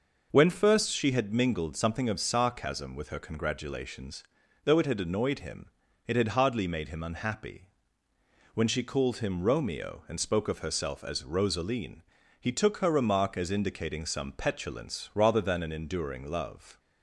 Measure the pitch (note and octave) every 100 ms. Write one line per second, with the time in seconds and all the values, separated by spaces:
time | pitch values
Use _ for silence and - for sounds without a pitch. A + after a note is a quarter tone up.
0 | _ _ _ C3 E3+ - G#3 G#3+ - -
1 | C#3+ B2+ G2+ A2+ B2+ F#2+ D#2+ - A2 A2
2 | B2 F#2+ - A#2 B2 - C#2+ C#2+ C#2 C2
3 | D2+ C#2+ - D#2 D#2 C#2+ D2 C2 C#2 -
4 | C2+ - - _ _ _ - D#3+ C#3+ G#2+
5 | E2+ F#2+ C3 C#3+ C2+ G1+ - _ _ _
6 | - A#2 A2+ A2+ C3+ A#2 F#2 E2 - E2
7 | E2 E2+ A2 G#2 A#1 G1+ - _ _ _
8 | _ _ _ _ _ - A2+ B2+ B2 C#3
9 | B2+ A2+ G#2+ F2+ F#2+ D3+ A#2+ C#2 G1+ G1+
10 | - E2 - G#2+ G#2 F2+ D#2+ - D#2 C#2
11 | - D2+ C#2+ F2 G2+ F2+ F2 B2 C2+ -
12 | _ _ _ _ B2 B2 G#3 G#3 F#3 D3+
13 | A#2 G2 G2 F#2 F2 G2+ F#2+ - D#2+ D#2
14 | D#2+ - C#2 - D3 - - A#1 A1 -
15 | - G#2 G#2+ A2+ F#2+ F2 D#2+ D#2 D#2 F2+
16 | D2 B1+ C#2 E2 B1 - - - _ _